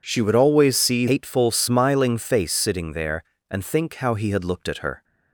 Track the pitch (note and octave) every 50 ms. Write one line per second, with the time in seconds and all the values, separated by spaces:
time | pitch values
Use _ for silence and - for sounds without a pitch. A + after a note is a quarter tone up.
0 | - - - B2 A2 G2+ G#2+ A#2+ C3+ D3+ D3 D3+ C#3+ C#3 B2 - - - B2 A#2+
1 | B2 A#2+ C3+ C#3 - - - B2+ A#2+ A#2 A2+ - - - B2 B2 B2+ C#3 C#3 C#3
2 | C3 B2 A#2 A2+ - - C3+ A2 F2 D2+ - - - A2 F#2 F#2 E2+ D#2+ D2 D#2+
3 | D#2+ D#2 D#2 E2 _ _ _ _ _ _ - G2 G2 - - D#3 E3 D#3 - -
4 | C3 B2 A2+ G#2 A2 G#2 G2 G2 F2 F2+ F2+ - _ - D2 - - C#2+ C2 -
5 | _ _ _ _ _ _